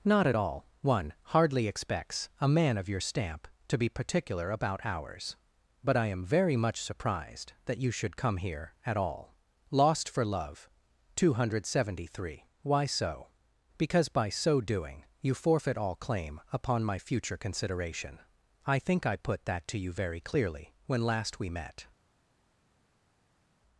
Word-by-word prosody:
Not 205 -1 +7
at 130 -4 +5
all; 105 -2 0 0.2
one 110 - +2
hardly 140 -9 +5
expects 100 - -3
a 140 - +3
man 150 -6 +5
of 95 - -5
your 95 -3 -2
stamp - - -3 0.2
to - - +2
be 120 -1 +2
particular 105 - -2
about 95 -3 -2
hours. - - -5 0.5
But 135 -2 +4
I 115 -2 +4
am 95 -3 -3
very 165 - +4
much 115 -3 +1
surprised - - -4
that 125 -2 -3
you 130 -1 +1
should 110 - -3
come 125 -6 +1
here 85 -5 -7
at - - 0
all." - - -3 0.4
Lost 150 +3 +6
for 125 - +1
Love. 95 -8 -5 0.5
Two 170 -6 +6
hundred 110 -4 0
seventy 100 - -1
three - - -9 0.2
"Why 145 0 +3
so?"" 135 - -2 0.5
Because 165 -1 +4
by 110 - +1
so 145 - +3
doing 85 - -4 0.2
you 130 - +2
forfeit 150 -4 +3
all 100 -5 -2
claim 85 - -5
upon 120 -3 +1
my 100 -4 -1
future - - -2
consideration. 90 -3 -4 0.5
I 140 0 +4
think 180 +5 +1
I - - +2
put - - -4
that 90 0 -3
to 110 - -3
you 90 -2 -4
very 85 -2 -4
clearly - - -2
when 125 -4 +1
last 110 -2 0
we 95 - -3
met." 85 -3 -9
115 Hz, 160 wpm, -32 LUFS, 95-140 Hz, 0.5 s, Not